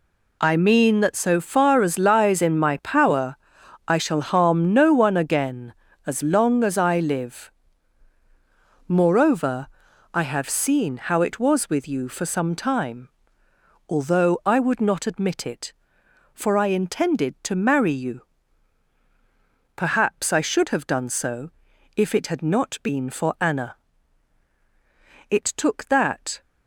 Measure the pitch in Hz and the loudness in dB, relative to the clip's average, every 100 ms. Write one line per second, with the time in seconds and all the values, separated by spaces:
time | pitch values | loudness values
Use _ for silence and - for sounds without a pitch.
0 | _ _ _ _ 160 160 190 233 226 214 | _ _ _ _ 0 4 4 6 4 4
1 | 208 - 185 175 - 269 277 269 190 170 | 0 0 0 0 2 2 4 4 2 2
2 | 190 220 208 185 170 160 151 143 - 294 | 2 4 2 2 2 2 0 -2 -2 2
3 | 269 139 131 135 _ _ - - - 165 | 2 2 -2 -10 _ _ -20 -20 -2 -2
4 | - 156 - 185 170 165 170 220 320 285 | 0 -4 0 2 4 4 2 4 4 4
5 | 214 185 156 151 135 127 120 - _ _ | 4 2 0 0 -2 -8 -16 -20 _ _
6 | - 131 147 190 233 240 220 185 175 175 | -8 -4 0 2 4 2 0 0 0 0
7 | 160 135 123 - - _ _ _ _ _ | 0 -4 -6 -14 -20 _ _ _ _ _
8 | _ _ _ _ _ _ _ _ - 180 | _ _ _ _ _ _ _ _ -2 2
9 | 175 196 311 202 139 127 135 _ _ _ | 4 4 4 2 -2 -6 -10 _ _ _
10 | _ 170 147 143 135 - - 285 175 123 | _ -4 -2 -4 -4 -4 0 0 -2 -6
11 | - 175 170 - 254 294 - 147 139 135 | -4 0 0 0 0 0 0 -4 -4 -6
12 | 127 - 175 - 165 170 262 262 135 120 | -6 -8 -6 -2 -4 -4 -4 -4 -4 -10
13 | 127 _ _ _ _ _ _ _ - 156 | -20 _ _ _ _ _ _ _ -4 -4
14 | 139 180 175 175 196 247 254 247 208 185 | 0 2 2 0 2 2 0 0 0 0
15 | - - 190 - 131 120 - _ _ _ | -4 -4 -4 -4 -10 -10 -16 _ _ _
16 | _ _ _ - 220 202 202 190 185 - | _ _ _ -8 -2 0 0 -2 -4 -2
17 | 359 302 135 - - 185 214 285 202 135 | -2 0 -4 -6 -6 -2 0 2 0 -2
18 | 127 123 _ _ _ _ _ _ _ _ | -6 -10 _ _ _ _ _ _ _ _
19 | _ _ _ _ _ _ _ - 170 214 | _ _ _ _ _ _ _ -8 -4 -2
20 | 214 _ - 160 151 - 359 180 - 131 | -2 _ -2 -2 0 -2 -2 -4 -4 -4
21 | 123 - 131 120 151 _ _ _ _ - | -4 -6 -6 -8 -12 _ _ _ _ -4
22 | 214 208 - 165 156 156 - - - 139 | 0 -2 -4 -4 -2 -2 -4 -8 -6 -6
23 | 127 - 165 - 170 139 120 - _ _ | -6 -4 -4 -2 -4 -4 -8 -14 _ _
24 | _ _ _ _ _ _ _ _ _ _ | _ _ _ _ _ _ _ _ _ _
25 | _ - _ 208 - - 302 - - 277 | _ -20 _ -2 -2 -2 -2 -2 0 2
26 | 175 - - - _ _ | 2 -4 -10 -14 _ _